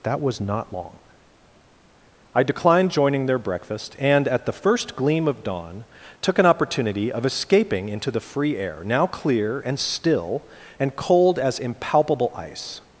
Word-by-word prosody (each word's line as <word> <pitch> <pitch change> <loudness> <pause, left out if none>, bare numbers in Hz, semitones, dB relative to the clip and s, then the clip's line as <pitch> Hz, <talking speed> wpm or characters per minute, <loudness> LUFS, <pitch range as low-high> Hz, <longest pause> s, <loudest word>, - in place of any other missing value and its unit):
That - - -2
was 130 -7 -2
not 105 +3 -5
long. 90 -1 -11 1.3
I - - +5
declined 180 +2 +4
joining 140 -3 +2
their 130 -1 +1
breakfast, 105 0 -7
and, 140 0 +4
at 125 - -1
the - - -2
first 235 +4 0
gleam 155 +4 +1
of 145 - -2
dawn, 90 +4 -8 0.4
took 190 0 0
an 200 - +7
opportunity 130 - +2
of - - -4
escaping 135 - +1
into 105 0 -5
the 115 - -3
free 145 +6 -3
air, 80 -4 -7
now 125 - +2
clear, 130 - -1
and 135 0 -4
still, 155 - -1 0.3
and 135 0 -1
cold 180 +2 +4
as 130 -2 -1
impalpable 140 +1 0
ice. - - -10
135 Hz, 155 wpm, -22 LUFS, 110-155 Hz, 1.3 s, an